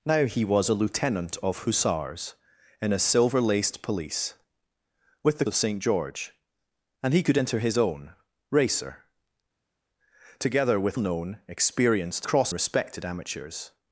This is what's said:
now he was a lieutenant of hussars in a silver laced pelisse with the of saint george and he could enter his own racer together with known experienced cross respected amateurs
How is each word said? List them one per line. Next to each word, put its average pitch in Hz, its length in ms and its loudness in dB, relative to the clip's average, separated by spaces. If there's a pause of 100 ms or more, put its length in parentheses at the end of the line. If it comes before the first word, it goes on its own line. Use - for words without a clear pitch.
now 156 200 2
he 117 180 -2
was 101 240 4
a 117 60 4
lieutenant 104 680 -2
of 95 200 -2
hussars 82 720 -2 (460)
in 107 100 0
a 98 80 0
silver 123 400 4
laced 107 420 0
pelisse - 520 -4 (920)
with 151 140 2
the 143 100 0
of 104 80 -2
saint 104 260 -2
george 85 520 -2 (680)
and 131 120 2
he 180 80 4
could - 160 4
enter 160 240 0
his 113 180 0
own 73 360 0 (360)
racer 131 540 0 (1300)
together 123 400 2
with 98 180 0
known 92 520 -2
experienced 98 760 0
cross 135 300 0
respected - 500 -4
amateurs 87 680 -10 (200)